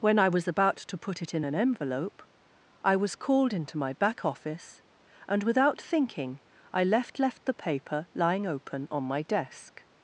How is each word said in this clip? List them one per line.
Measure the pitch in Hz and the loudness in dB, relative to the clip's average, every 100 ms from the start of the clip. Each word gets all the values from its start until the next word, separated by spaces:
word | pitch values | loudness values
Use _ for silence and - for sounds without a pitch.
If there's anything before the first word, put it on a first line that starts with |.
When | 214 214 | 6 6
I | 190 | 4
was | 180 175 | 2 0
about | 175 196 - | 2 2 0
to | - 180 | -10 -10
put | - 180 | -8 -8
it | 170 | -4
in | 165 | -4
an | 143 | -2
envelope | 151 254 247 135 127 180 - - _ _ _ _ _ 190 | 0 0 0 -4 -4 -4 -10 -20 _ _ _ _ _ 2
I | 190 | 2
was | 202 - | 0 -4
called | - 269 254 | 2 2 2
into | 202 147 156 | 0 -4 -4
my | 135 | -4
back | 131 202 226 | 0 0 0
office, | 165 131 156 160 - - _ _ _ - - | -4 -4 -8 -8 -12 -20 _ _ _ -20 -2
and | 208 | 0
without | 202 233 277 - | 2 4 4 2
thinking | - 320 262 - 131 135 _ - - | -2 0 0 -2 -8 -8 _ -20 -6
I | 185 185 | 0 2
left | 220 247 - | 2 0 -2
left | 262 - | -2 0
the | - - | -6 -4
paper | 180 139 - 151 170 | -2 -4 -2 -6 -6
lying | - 170 190 202 | 0 0 2 -2
open | 139 - 139 139 | -4 -6 -8 -4
on | 147 | -4
my | 131 139 | -2 -4
desk." | 156 208 131 - - - _ _ | 0 -2 -2 -12 -20 -20 _ _